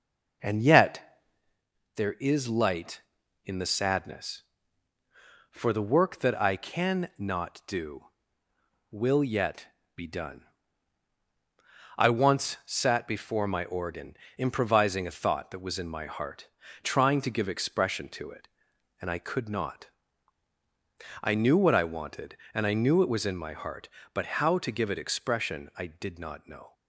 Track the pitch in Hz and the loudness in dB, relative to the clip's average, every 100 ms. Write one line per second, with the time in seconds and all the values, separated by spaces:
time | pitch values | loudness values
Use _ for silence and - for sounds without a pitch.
0 | _ _ _ _ - 107 123 151 98 - | _ _ _ _ -2 2 10 10 8 0
1 | - _ _ _ _ _ _ _ _ - | -20 _ _ _ _ _ _ _ _ -4
2 | 104 - 135 147 123 113 107 87 87 - | -4 -2 0 0 0 2 2 2 -6 -14
3 | _ _ _ _ - 95 90 - 98 92 | _ _ _ _ -8 -4 -2 0 2 0
4 | 90 - - - _ _ _ _ _ _ | -2 -14 -12 -14 _ _ _ _ _ _
5 | _ _ - - _ - 120 107 104 147 | _ _ -20 -20 _ -2 0 0 2 4
6 | 185 - 127 - 101 95 - 170 185 185 | 2 2 0 2 0 0 -6 -4 -2 -2
7 | 175 - 101 90 85 - - 95 76 69 | -4 -6 -4 -2 -4 -10 -8 -6 -6 -12
8 | _ _ _ _ _ _ _ _ _ 104 | _ _ _ _ _ _ _ _ _ -2
9 | 123 143 139 104 87 - - _ _ - | 2 4 2 2 0 -4 -20 _ _ -12
10 | 85 90 78 - _ _ _ _ _ _ | -8 -6 -8 -12 _ _ _ _ _ _
11 | _ _ _ _ _ _ _ - - - | _ _ _ _ _ _ _ -20 -18 2
12 | 117 117 139 139 - - - - 135 117 | 4 6 4 4 0 -6 -6 0 2 0
13 | - 107 - 110 101 90 87 90 87 80 | -2 -8 -4 -2 0 -2 -4 -6 -6 -8
14 | 69 - - - 127 - 117 110 104 92 | -14 -18 -20 -4 -4 0 4 4 4 0
15 | 90 - 104 73 - 92 92 87 85 80 | -4 -2 -2 -2 -6 -10 -6 -6 -6 -8
16 | 76 - 71 - - _ - - - 143 | -10 -8 -8 -10 -20 _ -20 -10 -2 4
17 | 131 143 131 113 98 90 - - 92 - | 4 4 0 -2 -4 -2 -2 0 0 -2
18 | 71 - 73 - - _ _ _ _ _ | -10 -12 -12 -14 -20 _ _ _ _ _
19 | 92 87 - - 110 104 73 - - _ | -6 -6 -4 -6 -4 -4 -4 -8 -20 _
20 | _ _ _ _ _ _ _ _ _ _ | _ _ _ _ _ _ _ _ _ _
21 | - - 107 107 117 175 185 104 82 82 | -18 -6 0 4 4 6 6 4 2 -4
22 | 73 - 73 - - 110 104 107 120 175 | -8 -10 -14 -16 -8 -2 0 2 4 4
23 | 185 113 101 90 78 76 - - - - | 4 0 -2 -4 -8 -8 -10 -10 -16 -20
24 | - - - - 151 180 139 110 107 85 | -6 -6 -4 0 0 0 -2 -2 -2 -2
25 | 76 - - 117 - 78 73 - 90 80 | -4 -4 -2 -2 -2 -8 -10 -10 -10 -8
26 | 101 87 80 71 - 69 64 _ | -10 -8 -12 -12 -16 -18 -20 _